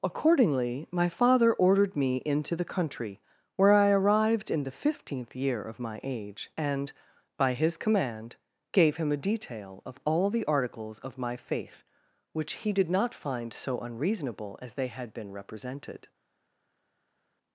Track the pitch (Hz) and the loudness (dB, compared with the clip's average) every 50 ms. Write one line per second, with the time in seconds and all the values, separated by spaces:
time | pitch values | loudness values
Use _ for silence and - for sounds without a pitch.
0 | - 185 - - - 311 339 285 233 165 143 131 123 120 120 135 180 _ - 180 | -2 -2 -4 2 4 4 6 6 6 4 4 2 0 0 -2 -4 -8 _ 0 0
1 | 175 175 - - 240 247 254 247 233 226 - - 180 185 196 196 202 190 - 147 | 0 0 2 2 4 4 6 6 4 4 4 4 4 4 6 4 4 2 2 0
2 | 139 131 127 131 - 151 143 147 147 - 170 160 170 - - 190 170 147 - - | 0 2 0 0 0 0 0 0 0 -2 -4 -4 -4 -4 -2 -2 -2 -2 -4 -6
3 | 120 104 98 - _ _ _ _ _ _ _ - 190 202 208 208 202 202 202 196 | -8 -8 -8 -12 _ _ _ _ _ _ _ 4 6 6 8 6 6 4 4 4
4 | 190 202 208 214 220 220 226 208 - - - 151 135 131 - - - 294 302 - | 4 4 4 4 4 2 0 -2 0 -2 -2 -2 -2 -4 -8 -2 -2 -2 -2 -2
5 | _ - 143 127 120 _ - 127 135 135 123 110 98 107 110 - 123 113 107 - | _ -6 -6 -6 -6 _ -6 -2 -2 0 0 -2 -4 -8 -8 -6 -6 -6 -6 -6
6 | - 139 131 117 104 104 101 - - - _ - 151 147 143 139 139 143 - _ | -6 -6 -4 -4 -6 -8 -10 -12 -16 -12 _ -4 -2 0 0 -2 -4 -6 -8 _
7 | _ _ _ _ _ _ _ - 170 165 - 120 156 165 165 - - 214 220 202 | _ _ _ _ _ _ _ 0 0 0 2 2 0 0 0 0 0 2 2 2
8 | 143 123 113 110 110 117 - _ _ _ _ _ _ _ - 196 165 156 147 - | 2 0 -4 -8 -10 -14 -16 _ _ _ _ _ _ _ 4 4 4 4 4 0
9 | 165 147 147 143 131 196 226 214 - - 123 110 101 95 95 98 _ - 127 - | -2 -2 -2 0 0 -2 -2 -2 -4 -8 -10 -10 -10 -12 -14 -12 _ -12 -14 -4
10 | _ 151 160 170 190 202 208 233 214 - 151 143 127 120 - 120 110 107 107 - | _ 0 2 2 0 0 0 -2 0 0 0 0 0 -2 -4 -8 -10 -10 -10 -10
11 | - 131 - 127 127 120 123 123 - - 156 120 95 - - - _ _ _ _ | -12 -12 -8 -6 -4 -4 -6 -6 -4 -4 -4 -4 -4 -8 -14 -20 _ _ _ _
12 | _ _ _ _ _ _ _ 156 151 - - - - 214 196 196 185 156 180 190 | _ _ _ _ _ _ _ -6 -4 -4 -8 -4 -4 0 0 0 0 2 2 0
13 | 226 233 - - - 147 131 120 120 117 - - - 139 127 - 117 120 117 113 | 0 -2 -4 -6 -6 -4 -4 -4 -4 -6 -8 -6 -4 -4 -4 -4 -6 -8 -6 -2
14 | 139 190 226 190 156 127 110 - 110 101 - - - 120 - - 131 127 - 131 | -2 -2 -2 -2 -4 -6 -6 -6 -10 -10 -10 -12 -14 -12 -6 -6 -6 -6 -6 -10
15 | 123 117 _ 120 107 98 98 101 101 - 110 107 - 127 131 143 - - - - | -10 -10 _ -10 -10 -10 -10 -12 -12 -10 -12 -10 -8 -8 -10 -8 -10 -12 -14 -14
16 | - _ _ _ _ _ _ _ _ _ _ _ _ _ _ _ _ _ _ _ | -16 _ _ _ _ _ _ _ _ _ _ _ _ _ _ _ _ _ _ _
17 | _ _ _ _ _ _ _ _ _ _ | _ _ _ _ _ _ _ _ _ _